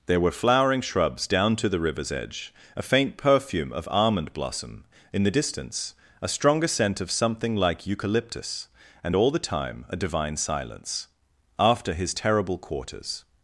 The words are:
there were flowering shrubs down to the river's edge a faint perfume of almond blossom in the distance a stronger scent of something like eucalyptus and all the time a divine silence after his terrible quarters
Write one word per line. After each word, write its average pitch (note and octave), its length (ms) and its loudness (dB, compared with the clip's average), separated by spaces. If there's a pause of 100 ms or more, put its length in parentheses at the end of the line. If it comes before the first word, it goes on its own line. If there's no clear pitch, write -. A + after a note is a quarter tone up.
there F2+ 120 4
were F2 120 4
flowering C3 500 2
shrubs D#2+ 460 0
down G2+ 320 2
to A2 120 0
the F2+ 100 0
river's D2 320 -2
edge A#1 420 -8 (220)
a - 60 -6
faint C3+ 360 2
perfume G2+ 560 2
of E2+ 160 -6
almond G2 420 2
blossom B1 540 -8 (260)
in G2 120 2
the G2+ 80 6
distance - 640 -4 (280)
a F#2+ 60 -4
stronger D#3 400 2
scent G2+ 340 0
of F2 100 -6
something A2+ 440 0
like F2 300 2
eucalyptus G#2 840 -4 (360)
and F2 120 0
all A2+ 180 6
the E3 80 -2
time B1 500 -6
a - 60 -6
divine D#2+ 400 -2
silence B1+ 720 -6 (500)
after G#2+ 360 2
his F2 200 -2
terrible G#2 460 0
quarters - 680 -10 (180)